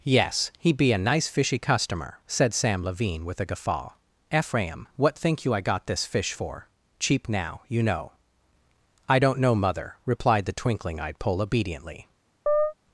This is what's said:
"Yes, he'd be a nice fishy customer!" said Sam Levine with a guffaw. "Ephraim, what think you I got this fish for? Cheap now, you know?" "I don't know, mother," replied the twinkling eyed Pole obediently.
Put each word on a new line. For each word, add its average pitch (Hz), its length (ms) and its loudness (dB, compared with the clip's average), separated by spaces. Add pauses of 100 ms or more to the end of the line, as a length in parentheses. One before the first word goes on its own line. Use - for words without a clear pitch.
"Yes, 120 540 2
he'd 165 200 2
be 131 160 4
a 104 40 4
nice 120 300 0
fishy 131 320 0
customer!" - 640 -2
said 123 300 0
Sam 95 280 0
Levine 90 400 -4
with 85 160 -8
a 98 60 -2
guffaw. 80 460 -4 (420)
"Ephraim, 117 640 -2
what 139 200 2
think 165 300 -2
you 127 80 2
I 101 80 0
got 95 240 -2
this - 220 -4
fish - 260 -2
for? 80 380 -10 (320)
Cheap - 260 0
now, 92 400 -4
you 117 160 0
know?" 90 300 -2 (960)
"I 131 100 6
don't 135 200 4
know, 127 180 4
mother," 95 480 -2
replied 113 400 2
the - 80 -2
twinkling 92 480 -4
eyed 76 180 -8
Pole 92 220 0
obediently. 90 680 -4 (880)